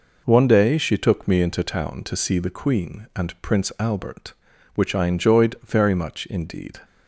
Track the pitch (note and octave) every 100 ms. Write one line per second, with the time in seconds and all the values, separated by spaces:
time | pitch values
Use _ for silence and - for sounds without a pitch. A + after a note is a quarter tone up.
0 | _ _ - A#2+ A#2+ G#2+ G#2+ D#3 - G2+
1 | - G#2 - F#2 F2 - F2 F#2 D#2+ -
2 | F2+ F2+ - F#2 F2 - C#3+ A#2+ E2+ G2
3 | G#2+ - F2 - - G#2 - - A2+ G2+
4 | - - - _ _ _ _ - G2 G2
5 | F2 F2+ A2+ A2+ A2+ - - A2 G#2 F#2
6 | D#2+ - - F#2 D#2+ - - - - _